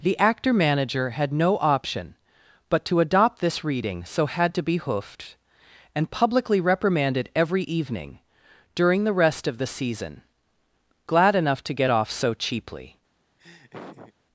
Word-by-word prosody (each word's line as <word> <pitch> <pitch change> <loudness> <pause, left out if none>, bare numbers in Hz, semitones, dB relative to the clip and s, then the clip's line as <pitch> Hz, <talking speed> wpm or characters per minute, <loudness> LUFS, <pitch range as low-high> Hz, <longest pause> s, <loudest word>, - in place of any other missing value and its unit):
The 185 +4 0
actor 225 +5 +3
manager 140 - +1
had 145 +2 -2
no 170 +7 +2
option 140 -4 -1 0.5
but - - +1
to 170 -2 +2
adopt 195 +8 +3
this 170 -2 -2
reading, 115 - -4
so 155 - -1
had 175 +4 0
to 180 - -1
be 165 +1 0
hoofed 100 - -7 0.6
and 155 +1 -2
publicly 235 -3 +1
reprimanded 175 - +1
every 170 +4 +1
evening 135 - -6 0.6
during 180 +3 +3
the 215 -1 +1
rest 165 -4 +2
of 140 -6 -3
the 130 - -3
season, 110 - -7 0.9
glad 180 +5 +5
enough 140 -8 +1
to 150 - -4
get 130 -2 +1
off 110 -2 +1
so 115 - -1
cheaply. 105 - -7
155 Hz, 140 wpm, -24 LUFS, 130-185 Hz, 0.9 s, glad